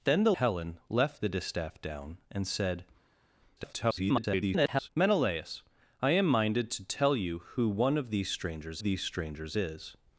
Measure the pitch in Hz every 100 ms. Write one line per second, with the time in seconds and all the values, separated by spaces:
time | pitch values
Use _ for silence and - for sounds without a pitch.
0 | - 165 220 190 123 90 82 82 _ 113
1 | 147 - 104 92 - 87 80 - 78 73
2 | 71 82 _ 98 95 - 95 87 - -
3 | _ _ _ _ _ _ - - 117 101
4 | 98 127 110 98 98 92 143 135 - -
5 | 196 196 113 82 - - _ _ _ _
6 | 135 180 190 117 107 110 117 - 98 -
7 | 143 135 90 85 - - 113 101 127 151
8 | 123 104 95 - 90 80 80 80 104 92
9 | - - 80 76 78 107 87 78 - -
10 | _